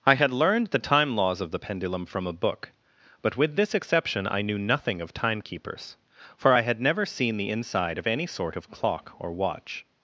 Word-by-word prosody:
I 135 - +9
had 140 0 +4
learned 210 - +3
the - - +1
time 145 -3 +4
laws 95 -2 +1
of 85 -4 -5
the - - -4
pendulum 90 -3 -5
from 95 -2 -5
a 90 - -4
book, 85 - -3 0.5
but - - -1
with 150 +2 +2
this 210 +1 +2
exception 165 - +1
I 100 - 0
knew 105 0 -2
nothing 100 -3 0
of 85 -1 -9
timekeepers, 110 -2 -5 0.4
for 135 - +6
I 125 -1 +7
had 120 -1 -1
never 175 - +2
seen 120 - -1
the 100 -1 -3
inside 95 -7 -2
of - - -5
any 130 +10 +1
sort - - -5
of - - -10
clock - - -3
or 85 - -7
watch. 95 +2 -5
110 Hz, 210 wpm, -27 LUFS, 95-140 Hz, 0.5 s, I